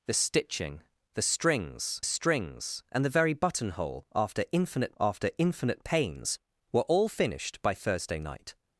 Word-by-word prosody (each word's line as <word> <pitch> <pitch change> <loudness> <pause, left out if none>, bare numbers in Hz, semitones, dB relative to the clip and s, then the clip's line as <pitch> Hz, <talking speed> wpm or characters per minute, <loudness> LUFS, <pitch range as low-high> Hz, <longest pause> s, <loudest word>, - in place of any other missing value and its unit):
The - - -1
stitching, 75 +2 +1 0.3
the - - -3
strings 65 -3 +2
strings, 105 - 0
and 130 +3 +2
the - - +2
very 160 +2 +5
buttonhole, 140 - -2
after 105 -3 0
infinite 170 -8 0
after 105 -1 +1
infinite 165 -8 0
pains, 120 - 0 0.3
were - - +4
all 190 +7 +4
finished 220 - -2
by - - +2
Thursday 80 - -2
night. 75 -3 -10
125 Hz, 135 wpm, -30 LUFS, -, 0.3 s, very